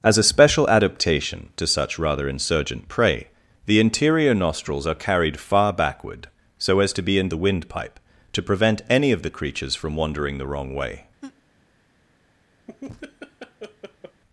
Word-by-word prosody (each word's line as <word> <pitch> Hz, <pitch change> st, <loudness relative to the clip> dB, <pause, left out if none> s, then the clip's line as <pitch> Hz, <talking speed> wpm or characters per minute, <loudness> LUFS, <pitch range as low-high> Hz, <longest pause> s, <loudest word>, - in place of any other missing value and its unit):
As 110 Hz, -1 st, +5 dB
a 110 Hz, -, +4 dB
special 145 Hz, +7 st, +7 dB
adaptation 105 Hz, -4 st, +1 dB
to -, -, -4 dB
such -, -, 0 dB
rather 75 Hz, -3 st, -2 dB
insurgent 65 Hz, -2 st, -3 dB
prey, -, -, 0 dB, 0.4 s
the 105 Hz, +1 st, +5 dB
interior 140 Hz, +6 st, +3 dB
nostrils 75 Hz, -7 st, -3 dB
are 80 Hz, -, -4 dB
carried 80 Hz, -6 st, 0 dB
far 100 Hz, +4 st, +2 dB
backward 90 Hz, -, -5 dB, 0.3 s
so 95 Hz, +1 st, +1 dB
as 100 Hz, -1 st, +2 dB
to 100 Hz, -, -5 dB
be 95 Hz, +2 st, +1 dB
in 95 Hz, 0 st, -2 dB
the 80 Hz, -, -5 dB
windpipe 95 Hz, -1 st, -4 dB, 0.3 s
to -, -, -3 dB
prevent 105 Hz, +1 st, +1 dB
any 130 Hz, +3 st, +4 dB
of -, -, -1 dB
the -, -, -5 dB
creatures 65 Hz, -1 st, -5 dB
from 75 Hz, -1 st, -7 dB
wandering 75 Hz, -3 st, -4 dB
the 65 Hz, -, -9 dB
wrong 70 Hz, -1 st, -8 dB
way. 70 Hz, -, -8 dB
95 Hz, 140 wpm, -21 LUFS, 75-110 Hz, 0.4 s, special